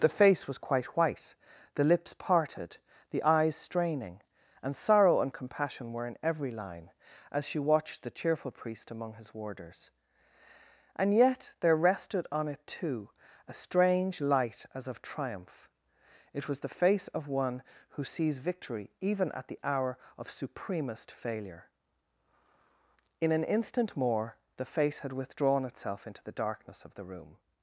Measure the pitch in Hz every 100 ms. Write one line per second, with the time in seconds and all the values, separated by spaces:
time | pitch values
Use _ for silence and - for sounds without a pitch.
0 | 151 - 202 180 - 135 - 135 - -
1 | 160 - - - - - - - 147 175
2 | - - - 175 147 - 87 - _ -
3 | _ - 156 160 160 151 - 180 175 147
4 | 98 95 _ _ _ _ 135 139 - 214
5 | 190 139 135 - 127 - 143 - 117 117
6 | 120 - 160 156 139 113 98 85 85 _
7 | - - - 147 139 151 143 151 - -
8 | 117 - 165 160 135 - 120 113 - 113
9 | 113 107 107 110 107 95 87 - - _
10 | _ _ _ _ - - - - _ -
11 | 196 208 254 254 - - 170 156 170 196
12 | - 185 - 156 151 143 - - 165 120
13 | 104 _ - - - - - 180 180 180
14 | 190 175 143 139 120 - - 131 127 120
15 | - - 135 98 90 - - _ _ _
16 | _ - _ 139 - 139 135 - 180 202
17 | - 165 143 135 131 127 - - _ -
18 | 135 - 160 135 147 175 - 110 101 _
19 | 190 202 175 - - - 143 139 131 123
20 | - - 117 - 131 - - 175 135 110
21 | - - 120 110 101 85 - _ _ _
22 | _ _ _ _ _ _ _ _ _ _
23 | _ _ 160 160 156 208 220 - 226 -
24 | 123 110 113 - _ - 127 - 147 143
25 | 135 131 135 - 139 139 131 - - 101
26 | 113 101 - 104 107 107 - - 80 -
27 | 92 92 78 87 _ _